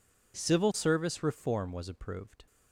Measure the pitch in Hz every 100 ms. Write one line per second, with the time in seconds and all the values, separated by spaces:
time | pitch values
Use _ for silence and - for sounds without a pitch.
0 | _ _ _ - - 170 208 - 160 160
1 | 170 - 156 - - 113 92 90 87 90
2 | - 92 101 - - _ _